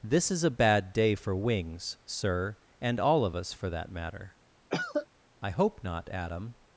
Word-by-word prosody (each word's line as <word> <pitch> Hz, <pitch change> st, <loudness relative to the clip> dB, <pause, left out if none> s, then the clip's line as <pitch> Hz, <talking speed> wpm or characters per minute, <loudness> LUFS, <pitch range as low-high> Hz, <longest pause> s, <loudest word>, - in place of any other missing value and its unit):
"This 165 Hz, -, +4 dB
is 175 Hz, -3 st, +1 dB
a 165 Hz, -, +6 dB
bad 105 Hz, -7 st, +5 dB
day 110 Hz, -1 st, +5 dB
for 95 Hz, -1 st, -3 dB
Wings, 95 Hz, -5 st, -2 dB
sir 95 Hz, +4 st, -1 dB, 0.2 s
and 120 Hz, 0 st, 0 dB
all 155 Hz, -4 st, +5 dB
of 90 Hz, -2 st, -4 dB
us, 90 Hz, +1 st, -5 dB
for 95 Hz, -, -5 dB
that 85 Hz, +1 st, -6 dB
matter." 90 Hz, +3 st, -9 dB, 1.1 s
"I -, -, -2 dB
hope 205 Hz, +2 st, +1 dB
not, 85 Hz, -3 st, -6 dB
Adam." 90 Hz, +6 st, -7 dB
100 Hz, 170 wpm, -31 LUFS, 90-120 Hz, 1.1 s, a